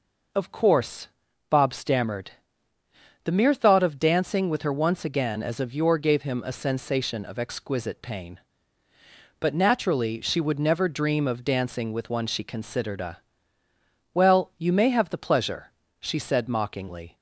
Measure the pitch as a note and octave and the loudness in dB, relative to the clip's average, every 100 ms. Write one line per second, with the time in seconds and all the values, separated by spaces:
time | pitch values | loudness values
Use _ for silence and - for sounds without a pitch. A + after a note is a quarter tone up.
0 | _ _ _ G3+ F3+ - A3 D3 - - | _ _ _ -6 -6 2 4 4 2 -12
1 | - _ _ _ _ D3+ C3+ - - C3 | -18 _ _ _ _ 2 2 0 0 0
2 | A2+ G2+ - - _ _ _ _ _ _ | 0 -4 -10 -20 _ _ _ _ _ _
3 | _ _ - F3+ B3+ C#4+ A3 F#3+ F3+ C#3 | _ _ -2 2 2 4 6 6 4 2
4 | D#3 E3+ F3+ G3 F#3 D#3 D3+ C#3 D#3+ F#3 | 2 2 0 -2 0 -2 -2 0 0 0
5 | D#3+ C3+ B2 G#2+ F2+ A#2 B2+ C#3 E3 D#3+ | -2 -2 -2 -2 -4 -4 -6 0 2 2
6 | D3+ D3+ C#3+ B2 - - C#3 C3 - C3+ | 2 2 0 -4 -6 -6 -4 -4 -2 -4
7 | B2+ A2 F#2+ G#2 A#2+ - - C3 A2 - | -2 -6 -8 -8 -8 -8 -6 -4 -4 -8
8 | - G2+ E2+ F2+ _ _ _ _ _ _ | -10 -10 -10 -16 _ _ _ _ _ _
9 | - - - _ - D3 G3 B3 - C#3 | -20 -20 -20 _ -2 2 2 2 0 0
10 | A2+ A2 - E3+ D3+ C#3+ D3+ E3 F#3 C#3+ | 0 -4 -4 -2 0 0 0 2 0 0
11 | D3+ D3+ C#3 B2 B2 B2+ B2+ - A2+ A2+ | 0 2 0 -2 -2 0 -2 -4 -4 -4
12 | - A#2+ A2+ - - A2+ - B2+ G#2+ G2 | -4 -4 -4 -6 -6 -8 -6 -6 -4 -6
13 | F2 E2 _ _ _ _ _ _ _ _ | -8 -10 _ _ _ _ _ _ _ _
14 | _ F3 F#3 F#3 - _ E3+ F3+ B3 A#3+ | _ 4 6 6 2 _ 2 4 4 2
15 | F#3 - - C#3+ G#2+ - - _ _ _ | 0 -4 2 2 2 -8 -12 _ _ _
16 | - D3+ - C3 A#2 A#2 G#2 G2+ F#2+ F2 | -6 -6 0 -2 0 -2 -2 -6 -10 -12
17 | E2+ _ | -14 _